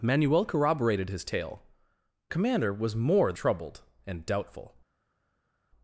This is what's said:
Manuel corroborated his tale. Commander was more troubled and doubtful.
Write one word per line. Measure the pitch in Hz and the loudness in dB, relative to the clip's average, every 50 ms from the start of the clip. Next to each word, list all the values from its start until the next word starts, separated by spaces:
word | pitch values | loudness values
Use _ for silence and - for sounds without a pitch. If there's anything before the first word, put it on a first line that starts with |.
| 117 | 0
Manuel | 113 131 151 156 135 147 170 220 | 2 2 4 4 4 4 2 2
corroborated | - - 151 147 147 160 147 120 117 104 98 95 92 | 0 0 0 2 2 2 2 2 2 2 2 0 -4
his | 98 87 - | -6 -8 -6
tale. | - - 95 82 - - - - - _ _ _ _ _ _ _ _ _ _ _ | -4 -4 -4 -4 -4 -10 -14 -18 -20 _ _ _ _ _ _ _ _ _ _ _
Commander | _ - 160 202 247 254 226 120 101 | _ -2 -2 0 0 0 0 0 0
was | 101 104 110 113 104 | -2 -2 -4 -2 -2
more | 113 113 143 185 208 147 98 90 | 0 0 2 4 4 4 2 0
troubled | - - 123 107 85 85 73 - - - _ _ _ _ | 0 0 0 0 0 -6 -12 -12 -16 -20 _ _ _ _
and | 98 92 82 80 | -10 -10 -8 -4
doubtful. | - 101 101 95 - - - - - - - _ _ _ _ _ _ _ _ _ _ _ _ _ _ _ _ _ _ _ _ | -2 -2 -2 -2 -6 -12 -16 -16 -16 -20 -20 _ _ _ _ _ _ _ _ _ _ _ _ _ _ _ _ _ _ _ _